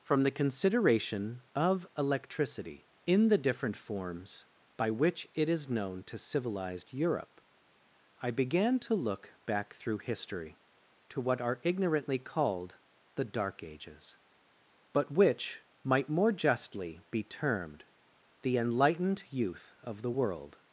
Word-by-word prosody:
From 140 -2 +3
the 135 - +4
consideration 125 - +2
of 180 +5 +2
electricity 140 - -2 0.2
in 195 +6 +6
the 215 -2 +7
different 125 - -1
forms 95 -2 -7 0.3
by 110 - +1
which 160 +9 +1
it 155 -1 +2
is 160 -4 0
known 100 -6 -3
to - - -8
civilized 100 -10 -3
Europe, 160 +5 -2 0.8
I 125 - -2
began 175 - +3
to 230 -2 +1
look 110 - -3
back 105 -2 -2
through 110 -2 -3
history, 95 -9 -6 0.5
to - - -4
what 130 0 +1
are 120 +1 -1
ignorantly 170 -6 +1
called 100 - -2 0.4
'the - - -2
dark 100 0 -4
ages,' 75 -2 -13 0.7
but - - +1
which - - +4 0.2
might 135 +2 +3
more 185 +9 +5
justly 105 - 0
be 115 - 0
termed 105 - -3 0.6
the 125 -1 +2
enlightened 145 +11 +3
youth 120 -10 -4
of 110 -3 -9
the 125 - -2
world. 100 - -2
125 Hz, 130 wpm, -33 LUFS, 100-155 Hz, 0.8 s, the